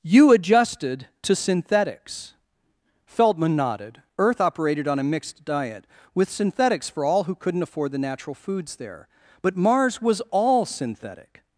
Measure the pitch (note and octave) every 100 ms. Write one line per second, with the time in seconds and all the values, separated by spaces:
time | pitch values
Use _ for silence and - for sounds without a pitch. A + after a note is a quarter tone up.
0 | D#3+ A3+ D4 A#3 F3 A3+ A#3 - C3+ C3
1 | B2+ _ - F#3+ - F3+ - G#3 F#3 -
2 | - - - _ _ _ _ _ _ _
3 | _ - A3+ E3+ D#3+ D#3 C3 G#2 G#2 -
4 | _ - G#3 B3 F3+ - D#3 D3+ D3 C#3
5 | C#3 D#3 - - - D3 B2+ G#2 _ -
6 | _ F#3 F#3+ - G#3 - B3+ F3 - -
7 | C#3+ F#3 E3 F#3 F#3 F3 E3+ - C#3+ C#3
8 | C3+ C3+ - C3+ - G3 D#3 - A2+ D#2+
9 | - _ _ _ F#3 F#3 G3 C4 C4 -
10 | A3+ G3+ - F#3+ A#3+ B3+ G3 - B2 G#2+
11 | A2 F#2 - _ _